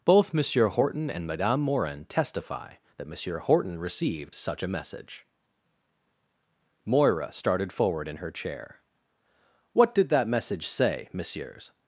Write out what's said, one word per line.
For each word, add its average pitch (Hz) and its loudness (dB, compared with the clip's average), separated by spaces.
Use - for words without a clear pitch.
"Both 196 6
Monsieur 131 4
Horton 143 0
and 85 -6
Madame 98 0
Morin 90 -2
testify - -4
that 71 -12
Monsieur 80 -8
Horton 98 2
received 85 -4
such - -6
a 90 -2
message." - -8
Moira 113 2
started 92 -2
forward 82 0
in 76 -8
her 85 -8
chair. - -10
"What 233 6
did 175 4
that 135 4
message 113 -2
say, 85 0
Messieurs?" 73 -8